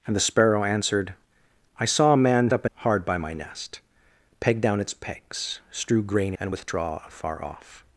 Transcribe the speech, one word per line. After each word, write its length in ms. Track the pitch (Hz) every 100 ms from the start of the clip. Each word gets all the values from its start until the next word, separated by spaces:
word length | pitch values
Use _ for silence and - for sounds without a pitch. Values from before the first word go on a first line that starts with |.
and 100 | -
the 40 | 101
sparrow 440 | - - 113 107
answered, 500 | 101 104 - 101 95 95 _ _ _ _ _ -
"I 60 |
saw 280 | 117 - 151
a 40 | 143
man 340 | 127 123 120
up 120 | 123 -
a 40 | -
hard 300 | 117 101 87
by 120 | 90
my 160 | 80
nest, 460 | 80 76 - - - _ _ _ _ _ _
peg 220 | - 113
down 180 | 110 101
its 140 | 98
pegs, 680 | - - - _ - - - _
strew 300 | - - 113
grain 320 | 101 104 98 92
and 120 | 98
withdraw 520 | 92 - 90 82 80 -
afar 360 | - 82 76
off. 420 | 73 - - - _